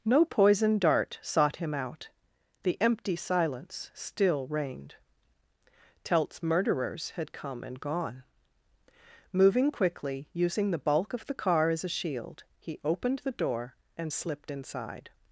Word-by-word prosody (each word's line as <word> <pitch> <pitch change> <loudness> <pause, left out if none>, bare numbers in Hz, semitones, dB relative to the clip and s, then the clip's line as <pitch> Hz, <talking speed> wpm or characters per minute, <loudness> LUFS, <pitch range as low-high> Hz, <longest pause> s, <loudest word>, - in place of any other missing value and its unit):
No 265 +9 +6
poison 210 - +5
dart 165 -5 +3
sought 150 -1 +2
him 155 -4 -3
out; 130 -3 -6 0.5
the 180 - +1
empty 225 -5 +2
silence 165 -7 -2
still 170 - 0
reigned. 140 - -5 1.1
Telt's 165 -1 +1
murderers 165 -2 0
had 160 -4 -6
come 135 -4 -8
and 125 0 -9
gone. 145 -4 -4 1.1
Moving 195 +9 +6
quickly, 150 - -2
using 175 +4 +1
the 165 -5 -2
bulk 150 - +1
of 240 - -5
the 280 - -4
car 165 -8 +3
as 165 +1 -1
a 180 - -2
shield, 135 -9 -5
he 160 -3 -9
opened 245 - 0
the 270 - -3
door 120 - -3 0.2
and 165 -2 -5
slipped 150 -1 -4
inside. 140 -2 -8
165 Hz, 135 wpm, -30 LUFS, 145-195 Hz, 1.1 s, No